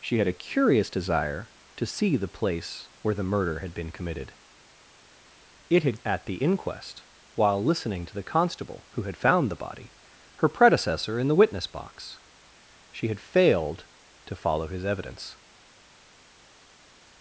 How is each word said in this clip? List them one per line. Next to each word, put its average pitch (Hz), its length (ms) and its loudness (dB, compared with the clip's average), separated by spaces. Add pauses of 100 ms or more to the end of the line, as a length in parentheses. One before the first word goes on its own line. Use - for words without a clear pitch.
She - 160 0
had 104 100 4
a - 160 -4
curious 180 460 4
desire 85 640 -2 (240)
to 120 80 -2
see 180 320 0
the 95 100 -2
place - 640 -4 (140)
where 107 100 0
the 98 100 -4
murder 92 360 0
had 85 120 -8
been 82 200 -8
committed. 82 420 -8 (1400)
It 135 140 4
had 123 220 -2
at 98 220 -2
the 95 100 -4
inquest, - 680 -4 (320)
while 104 280 2
listening 107 420 -2
to - 100 -16
the 101 80 -6
constable - 680 -2
who - 120 -6
had 95 140 -6
found 139 340 2
the 82 60 -6
body, - 340 -12 (460)
her 156 120 2
predecessor 117 720 4
in 127 80 0
the 151 80 2
witness 175 320 4
box. - 540 -14 (720)
She - 160 -4
had 104 100 -2
failed 95 680 2 (400)
to 98 100 -8
follow 80 320 -2
his 92 160 -8
evidence. 98 520 -6 (1800)